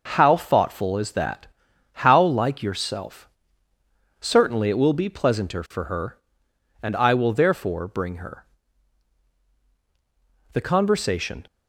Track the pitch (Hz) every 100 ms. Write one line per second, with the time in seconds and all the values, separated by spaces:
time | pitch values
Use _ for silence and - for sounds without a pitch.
0 | - - 143 170 - 117 - - 95 98
1 | 104 - 80 - - _ _ _ _ -
2 | 131 143 180 120 123 143 101 92 - 98
3 | 95 - _ _ _ _ _ _ _ _
4 | _ _ - 233 233 117 104 104 143 151
5 | 196 - 131 107 95 90 85 - 85 87
6 | 98 - _ _ _ _ _ _ 107 101
7 | 123 127 117 113 175 180 98 82 90 98
8 | 90 87 85 - _ _ _ _ _ _
9 | _ _ _ _ _ _ _ _ _ _
10 | _ _ _ _ _ 127 - 185 202 208
11 | - 90 - - - _